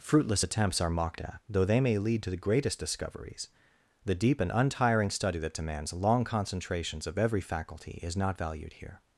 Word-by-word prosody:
Fruitless 120 Hz, -11 st, +4 dB
attempts 95 Hz, +1 st, +1 dB
are 85 Hz, -, +1 dB
mocked 85 Hz, 0 st, -2 dB
at, -, -, -11 dB
though 95 Hz, -3 st, +3 dB
they 110 Hz, +6 st, +4 dB
may 115 Hz, -6 st, +3 dB
lead 110 Hz, +2 st, 0 dB
to 90 Hz, -, -5 dB
the 90 Hz, -, -3 dB
greatest 100 Hz, +4 st, +1 dB
discoveries; -, -, -6 dB, 0.6 s
the 95 Hz, -, +1 dB
deep 120 Hz, +10 st, +3 dB
and 90 Hz, -, +1 dB
untiring 115 Hz, -3 st, +3 dB
study 100 Hz, -5 st, -1 dB
that 80 Hz, 0 st, -5 dB
demands 75 Hz, -1 st, -5 dB
long 110 Hz, +7 st, +3 dB
concentrations 90 Hz, -7 st, -3 dB
of 100 Hz, -, -5 dB
every 110 Hz, -3 st, +2 dB
faculty 85 Hz, -1 st, -8 dB
is 85 Hz, +3 st, -6 dB
not 95 Hz, -1 st, -1 dB
valued 80 Hz, -1 st, -7 dB
here. -, -, -16 dB
95 Hz, 190 wpm, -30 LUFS, 85-110 Hz, 0.6 s, Fruitless